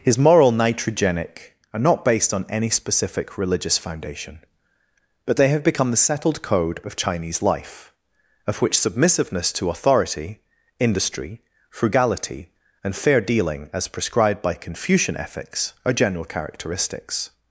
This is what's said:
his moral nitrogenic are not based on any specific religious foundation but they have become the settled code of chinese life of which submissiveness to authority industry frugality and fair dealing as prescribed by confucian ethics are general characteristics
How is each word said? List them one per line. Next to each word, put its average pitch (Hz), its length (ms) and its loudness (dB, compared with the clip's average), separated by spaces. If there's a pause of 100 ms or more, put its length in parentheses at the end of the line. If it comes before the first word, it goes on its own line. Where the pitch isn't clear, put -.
his 117 140 4
moral 143 340 8
nitrogenic 110 1000 -2 (220)
are 107 60 -6
not 156 240 2
based 113 300 2
on 95 160 -4
any 110 220 -2
specific - 680 -4
religious 90 400 0
foundation 78 600 -10 (880)
but 120 100 2
they 139 120 6
have 147 140 0
become 135 280 2
the 117 140 4
settled 151 360 0
code 85 420 0
of 104 120 -12
chinese 85 480 -4
life - 500 -2 (540)
of - 160 -2
which - 160 2
submissiveness 113 760 0
to 92 160 -2
authority 98 720 0 (400)
industry 98 640 -2 (280)
frugality 110 800 -2 (340)
and 98 120 -4
fair 139 260 2
dealing 82 500 -2
as 92 160 -4
prescribed 104 540 0
by 87 140 0
confucian - 600 -2
ethics - 580 -8 (120)
are 127 80 0
general 98 320 0
characteristics - 1040 -8 (200)